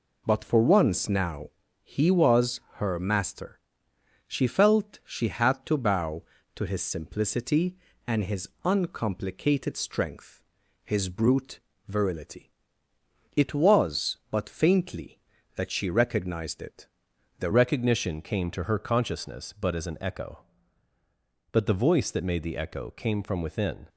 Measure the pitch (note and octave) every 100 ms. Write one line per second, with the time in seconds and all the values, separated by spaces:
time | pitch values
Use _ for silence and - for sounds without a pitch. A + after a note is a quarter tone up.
0 | _ _ - G#2+ - A#2 A#2 G3+ C3 F2+
1 | - G2 F2+ D2 D2+ _ _ _ _ -
2 | D#3+ F#3 D3 A#2+ B2 - _ - G2+ F2
3 | F#2 G#2 F#2+ - - _ _ _ _ _
4 | _ _ _ - B2 - G#3 G#3+ - -
5 | _ - A2 - A#2+ C3 - D3+ A2+ F#2+
6 | E2 D#2 _ _ _ - F#2+ F#2+ - E2+
7 | D#2+ G#2 G#2+ B2 - D3+ F3+ F3+ _ _
8 | - A2+ F#2 G2 - _ F3 G3+ F3+ -
9 | A2 F2+ F#2+ - D3 C#3+ - - - -
10 | E2+ C#2 - - _ _ _ _ - G#2
11 | F#2+ F2+ A2+ C3+ - - _ _ - G#2
12 | G2 E2 D2+ - _ _ _ _ _ _
13 | _ _ _ - C#3 C#3+ F3 G3+ F2+ C#2+
14 | - - _ G#2+ - - E3 F#3+ F3+ E2+
15 | - _ _ _ _ - F#2+ - F#2+ F#2+
16 | A#2+ A2 F#2 E2+ D#2+ - E2 - - _
17 | _ _ _ _ F2 A2 B2 C3 A#2+ A#2
18 | F#2 D#2 - G#2 F2 F#2+ E2+ G#2+ - A#2
19 | A#2 D2+ - A#1+ - - G2 E2+ E2+ D#2
20 | F#2+ - - - _ _ _ _ _ _
21 | _ _ _ _ _ A2+ G#2 F#2 C3 F3
22 | G#2+ - F2+ F2 D#2+ C2+ D#2 - A#1 -
23 | A2+ G#2 - F#2 D#2+ - G2+ G#1+ -